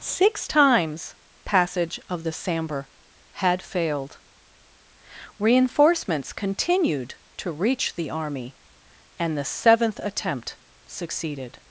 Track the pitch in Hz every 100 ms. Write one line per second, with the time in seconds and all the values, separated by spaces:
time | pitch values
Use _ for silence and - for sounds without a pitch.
0 | - - 392 440 - 302 277 233 160 156
1 | - - _ _ - 190 175 185 165 -
2 | - 170 160 - - 165 160 143 139 _
3 | _ _ _ - 185 180 - 180 165 147
4 | 135 - _ _ _ _ _ _ _ _
5 | - - - - 208 254 254 - 302 339
6 | - 151 - - 196 196 - 370 285 143
7 | 123 - _ - 185 151 208 262 - -
8 | 147 151 156 139 123 - _ _ _ -
9 | _ - 170 151 139 - 233 226 226 -
10 | 196 - 190 131 - - _ _ - -
11 | 170 - 160 139 127 - _